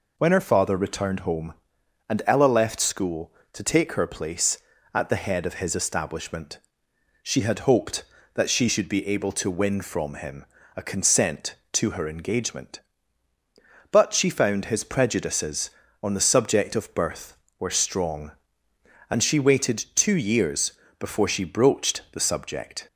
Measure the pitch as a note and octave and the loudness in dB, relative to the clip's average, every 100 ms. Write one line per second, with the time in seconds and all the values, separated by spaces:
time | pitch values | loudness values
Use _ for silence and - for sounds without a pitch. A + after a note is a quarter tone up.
0 | _ _ D#3+ F#3 - G2+ F#2+ F#2 F#2+ - | _ _ 4 4 6 4 4 2 0 -2
1 | G2 F#2+ F#2 E2 E2 - _ _ _ _ | -2 -2 -2 -4 -6 -14 _ _ _ _
2 | - G#2+ - C3 C#3 A2+ A2 - - - | -6 -2 2 6 6 6 2 0 -4 -2
3 | F#2 E2 E2 _ _ - G2+ D#3+ D#3+ - | -4 -4 -10 _ _ -8 2 2 2 0
4 | E2+ - D#2+ F2 - - _ _ _ A2+ | -2 -2 -8 -2 -2 -2 _ _ _ -4
5 | - G#2 - F#2 E2+ - F2+ F#2 - F2 | 0 -2 0 -2 -4 -4 -4 -2 -2 -4
6 | D#2 D#2+ - E2 D2 - _ _ _ _ | -4 -8 -8 -10 -12 -18 _ _ _ _
7 | _ _ - - G#2 G#2 - A#2 - - | _ _ -4 -2 0 0 2 2 2 -10
8 | - _ _ - F#2 - A#2 - E2+ G2+ | -10 _ _ -4 -2 0 0 0 -2 -4
9 | - G2+ G2 - G#2 F2 G2+ G2+ - F2 | -2 -2 -2 -4 -4 -2 -2 -2 -4 -6
10 | D2 C#2+ D2+ C#2 - _ - - - G2 | -6 -8 -12 -12 -18 _ -16 -14 -8 -2
11 | - - F#2+ D2 - - _ - G#2+ F2+ | 2 2 2 -2 -12 -14 _ -2 -2 -2
12 | D#2 D#2+ E2+ A#2 A2 C#2 B1+ - _ _ | -6 -6 -2 -2 -2 -10 -16 -20 _ _
13 | _ _ _ _ _ _ _ - _ G#3 | _ _ _ _ _ _ _ -20 _ 4
14 | - - F#3 - A2 G2+ F#2+ G#2+ - - | 4 2 0 2 2 2 -2 -4 -2 0
15 | B2 G2+ E2 - D#2 D2 - _ _ _ | 2 2 -2 -4 -4 -6 -8 _ _ _
16 | G#2 G2 - C3 A2 G#2+ - A2+ - - | -4 0 4 4 4 2 2 -4 -4 -2
17 | E2 - - - _ _ F#2 - - G2 | -2 -4 -18 -20 _ _ -4 -2 -2 -2
18 | E2+ D2+ D2+ - _ _ _ _ _ _ | -2 -4 -12 -16 _ _ _ _ _ _
19 | - A#2 - D#3 C3+ C3+ - G#2+ - - | -4 0 2 4 4 4 2 -2 -2 0
20 | - F#3+ G2+ A#2 E2+ C#2+ - _ _ _ | 2 2 2 2 2 0 -4 _ _ _
21 | - - G2 - F2 G#2+ C3+ - - - | -6 0 0 0 -4 4 4 4 -4 -4
22 | - - - D#2 - C#2+ G#1+ - - | -10 -4 -2 -2 -6 -10 -10 -14 -16